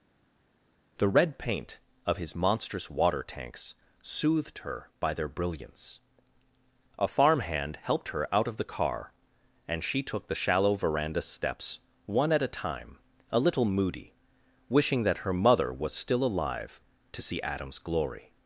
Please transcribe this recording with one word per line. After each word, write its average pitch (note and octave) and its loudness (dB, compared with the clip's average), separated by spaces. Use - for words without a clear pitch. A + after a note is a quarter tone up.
The G2+ 4
red C#3+ 4
paint E2+ -6
of E2+ 0
his E2 -8
monstrous F#2+ 0
water D2 2
tanks - -12
soothed - 0
her B1 -8
by D#2+ 0
their D#2 -2
brilliance. D#2+ -6
A G2 2
farmhand E2 2
helped - -2
her D2+ -2
out G#2+ 2
of A2+ -6
the G#2 -2
car C2 -4
and E2 -2
she - 0
took A2 -6
the - -2
shallow G2 4
veranda D#2 0
steps - -4
one B2+ 2
at D3+ 2
a C3+ 0
time, C2 -8
a A#2 4
little C#3 4
moody, F#2+ 0
wishing C3 4
that F#2+ 2
her F#2+ -2
mother F#2 4
was D2 -4
still B2+ 0
alive D2 -2
to - -8
see - -2
Adam's C#2 -6
glory. D2+ -2